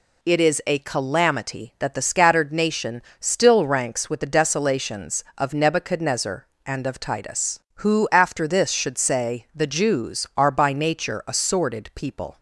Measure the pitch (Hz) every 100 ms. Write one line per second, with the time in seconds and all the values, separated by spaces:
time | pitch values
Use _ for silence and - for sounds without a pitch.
0 | _ _ - 170 165 147 - 143 - 151
1 | 135 156 170 135 - 98 113 _ 139 -
2 | - - 170 165 147 160 165 - 117 120
3 | - _ - - 240 226 143 135 120 -
4 | - 151 139 156 156 156 143 135 - 104
5 | 78 - - - 135 147 151 180 - 170
6 | 160 120 107 95 _ _ - 135 131 127
7 | - 110 104 - - - _ - 208 214
8 | 214 180 180 - 156 185 151 - 147 127
9 | - 131 120 120 _ 151 151 147 220 156
10 | 110 - - - 143 135 143 139 156 160
11 | - 107 - - - 185 147 113 - -
12 | 139 - 78 _